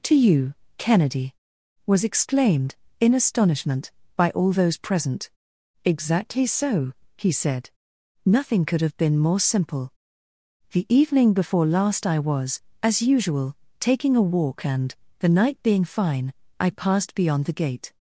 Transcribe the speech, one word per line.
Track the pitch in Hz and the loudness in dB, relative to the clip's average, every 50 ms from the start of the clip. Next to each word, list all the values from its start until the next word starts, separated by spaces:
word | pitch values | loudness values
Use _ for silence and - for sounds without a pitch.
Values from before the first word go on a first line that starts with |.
| - | 2
"To | - 311 | 2 4
you, | 277 254 214 160 139 131 135 143 _ - - _ - | 4 6 6 4 4 2 -2 -6 _ -20 -20 _ -8
Kennedy?" | - 226 240 190 151 135 - 135 131 135 _ _ _ _ _ _ _ _ _ _ _ | 0 2 4 4 4 2 -2 -4 -6 -6 _ _ _ _ _ _ _ _ _ _ _
was | - 196 185 214 | 0 0 0 0
exclaimed, | 220 - - - - 269 277 269 220 165 135 131 135 - _ - - _ _ | -2 -2 -4 -2 0 0 2 2 2 2 0 -2 -4 -8 _ -20 -20 _ _
in | 233 233 247 | 2 2 2
astonishment, | 262 240 - - 247 214 175 151 - - 151 135 135 - - _ - - _ _ | 2 0 -2 0 2 2 2 2 0 -2 -4 -4 -4 -6 -10 _ -20 -20 _ _
by | - 175 170 | 0 0 0
all | - - 185 190 | 0 0 0 0
those | 180 196 180 170 165 | 2 2 0 0 0
present. | - - - 196 170 - 135 127 - - - _ _ _ _ _ _ _ _ _ _ _ | -4 -4 -4 -4 -2 -2 -4 -6 -6 -8 -16 _ _ _ _ _ _ _ _ _ _ _
"Exactly | 180 165 151 - 151 160 180 220 _ - 254 262 | -2 -2 -2 -2 -2 -2 -2 -2 _ -4 -4 -2
so," | 226 - - 285 285 233 165 131 131 - _ - - _ | -2 -2 -4 -4 -2 -2 -2 -4 -4 -8 _ -20 -20 _
he | - - 190 | -4 -4 -2
said. | 151 - - 151 131 127 - - _ _ _ _ _ _ _ _ _ _ _ | -2 -2 -4 -4 -4 -4 -8 -14 _ _ _ _ _ _ _ _ _ _ _
"Nothing | 185 190 269 285 - 240 190 160 | 2 2 2 0 0 0 0 0
could | - 175 156 | 0 -2 -2
have | 160 156 _ | -2 -4 _
been | - 165 151 151 151 | -2 0 0 2 2
more | 151 165 180 202 | 0 0 0 0
simple. | - - - 208 165 - 147 135 127 131 _ _ _ _ _ _ _ _ _ _ _ _ _ _ _ _ | -2 0 0 -2 -2 -2 -6 -8 -8 -10 _ _ _ _ _ _ _ _ _ _ _ _ _ _ _ _
The | - 175 - - | -4 -4 -2 2
evening | 233 262 302 - 285 269 247 220 196 | 2 2 2 4 2 2 4 4 2
before | 190 170 - - 175 160 | 2 0 0 0 0 2
last | 156 165 185 196 208 196 - - | 2 2 0 0 -2 -2 -4 -4
I | 190 160 | -2 -2
was, | 156 147 151 147 135 131 131 - - - - - _ | -2 -2 -2 -2 -2 -4 -6 -8 -10 -12 -20 -12 _
as | - 226 220 - | -2 -2 -2 0
usual, | 226 254 277 254 196 180 147 139 135 135 - _ - - _ _ | 0 2 0 0 0 -2 -2 -2 -4 -6 -8 _ -20 -20 _ _
taking | - 240 262 247 - 277 254 | 0 0 0 0 0 0 2
a | 240 | 2
walk | 202 170 175 180 160 135 127 - - | 2 2 0 0 -2 -2 -4 -4 -4
and, | 147 135 131 131 127 - _ - - _ _ | -4 -2 -2 -4 -4 -6 _ -20 -20 _ _
the | - 170 | 2 2
night | 170 180 220 277 285 _ - | 4 4 2 0 -2 _ -2
being | 233 208 190 180 | 0 0 0 0
fine, | - - - 196 165 139 131 127 135 - - - - _ _ | -2 -2 -4 -2 -2 -2 -2 -4 -6 -10 -12 -20 -20 _ _
I | 180 180 | -4 -4
passed | 180 - - 196 190 202 - - _ | -4 -2 -2 0 0 0 -2 -4 _
beyond | - 180 160 147 143 143 | -2 0 0 0 0 -2
the | 170 156 - | -4 -4 -4
gate. | 165 139 123 123 - - _ _ _ | -4 -4 -4 -8 -12 -20 _ _ _